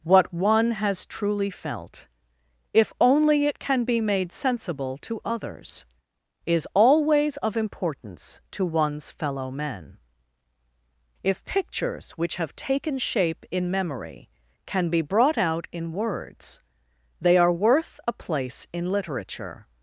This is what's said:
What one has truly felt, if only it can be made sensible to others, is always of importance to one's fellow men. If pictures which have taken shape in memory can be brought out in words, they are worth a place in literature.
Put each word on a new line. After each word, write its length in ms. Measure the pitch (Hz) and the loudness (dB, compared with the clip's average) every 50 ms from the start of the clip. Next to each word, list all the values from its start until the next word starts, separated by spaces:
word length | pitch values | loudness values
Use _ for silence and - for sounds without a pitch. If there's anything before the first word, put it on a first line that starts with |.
| _ | _
What 300 | 156 185 190 175 - - | 8 6 6 6 4 -2
one 380 | 170 185 208 220 220 226 233 | 0 2 4 4 4 4 2
has 340 | 226 196 214 202 196 - - | 0 0 0 0 0 -2 -6
truly 460 | _ - - 208 202 208 202 202 202 | _ -6 -4 -2 -2 0 0 -2 -4
felt, 560 | - - - 156 123 95 85 - - - - _ _ _ _ _ _ _ _ _ _ _ _ _ - | -4 -6 -6 -6 -6 -6 -8 -12 -16 -18 -18 _ _ _ _ _ _ _ _ _ _ _ _ _ 2
if 180 | 214 214 - - _ | 2 2 2 2 _
only 460 | 247 247 277 302 302 302 302 294 285 | 4 4 6 4 4 4 4 4 2
it 140 | 294 - - | 0 -2 -4
can 240 | - - 269 247 233 | -2 -2 0 0 2
be 180 | 240 240 233 | 0 0 0
made 300 | 220 214 202 190 185 175 | 2 0 0 0 -2 -4
sensible 680 | - - - 262 247 226 - - 156 135 135 131 131 143 - | -6 -4 -2 -2 -2 -2 -4 -6 -4 -4 -4 -4 -4 -6 -6
to 180 | - 226 - _ | -8 -8 -6 _
others, 600 | - 233 220 160 110 85 52 - - - - - _ _ _ _ _ _ _ _ _ _ _ _ | -4 -4 -4 -6 -8 -10 -8 -6 -6 -6 -6 -8 _ _ _ _ _ _ _ _ _ _ _ _
is 240 | 165 170 165 151 - | 0 0 0 0 0
always 640 | _ 190 220 254 294 320 294 311 302 294 294 302 - - | _ 6 6 6 6 4 4 4 2 2 2 0 -2 -2
of 180 | - 220 196 | -4 -2 -2
importance 840 | 233 220 208 - - 196 165 147 _ - 104 90 - - - - - _ _ | -2 -4 -4 -4 -4 -4 -4 -4 _ -10 -12 -10 -10 -12 -12 -12 -16 _ _
to 120 | - - 190 | -4 -2 -2
one's 460 | 170 160 160 151 151 147 151 - - | 0 2 2 2 2 0 -6 -8 -10
fellow 400 | - _ 160 143 139 135 131 131 | -8 _ -4 -4 -2 -4 -6 -6
men. 460 | 131 139 151 147 113 92 82 65 - _ _ _ _ _ _ _ _ _ _ _ _ _ _ _ _ _ _ _ _ _ _ _ _ _ - | -6 -4 -4 -4 -6 -8 -10 -16 -20 _ _ _ _ _ _ _ _ _ _ _ _ _ _ _ _ _ _ _ _ _ _ _ _ _ -2
If 200 | 196 185 - _ | -2 -2 -2 _
pictures 680 | - - - 370 _ - - 175 123 92 73 - - | -4 -2 -2 -2 _ -6 -4 -4 -2 -4 -6 -10 -12
which 240 | - - 165 170 - | -6 -4 -4 -4 -2
have 180 | - 170 - - | -4 -6 -6 -6
taken 420 | - - - 269 277 - 311 269 | -12 -2 -2 -2 0 0 -2 -4
shape 480 | 262 - - - 220 180 165 160 _ - - | -2 -2 -2 0 0 0 0 -2 _ -10 -6
in 220 | - 185 180 175 | -4 -2 -2 0
memory 560 | 185 190 185 170 143 113 85 80 67 58 - _ _ _ _ _ _ _ _ | -2 -2 -2 -4 -4 -6 -8 -10 -12 -16 -18 _ _ _ _ _ _ _ _
can 220 | - - 190 175 165 | -4 -2 0 0 2
be 120 | 160 170 | 2 0
brought 360 | 156 - 190 214 247 294 311 | 0 2 2 4 4 4 4
out 300 | 240 185 165 160 165 - _ | 2 0 0 0 -2 -6 _
in 180 | - 170 165 165 | -8 -8 -6 -6
words, 720 | 160 185 226 226 160 104 76 60 - _ - - - - _ _ _ _ _ _ _ _ _ _ _ _ | -4 -4 -4 -4 -4 -6 -8 -12 -12 _ -12 -12 -12 -14 _ _ _ _ _ _ _ _ _ _ _ _
they 160 | - 175 180 | 4 4 6
are 160 | 180 175 175 | 6 6 4
worth 460 | 175 165 196 220 254 320 330 - - - - | 4 2 4 4 4 4 2 -4 -18 -6 -6
a 60 | - | -6
place 560 | - - - - 165 143 131 123 - - - _ | -6 -6 -6 -2 -2 -2 -2 -4 -6 -12 -14 _
in 180 | - 175 175 180 | -6 -4 -2 0
literature. 760 | 190 202 190 - 143 110 95 - - - 107 90 - - 104 _ _ _ | 0 -2 -2 -2 -6 -6 -4 -6 -8 -8 -8 -8 -10 -12 -16 _ _ _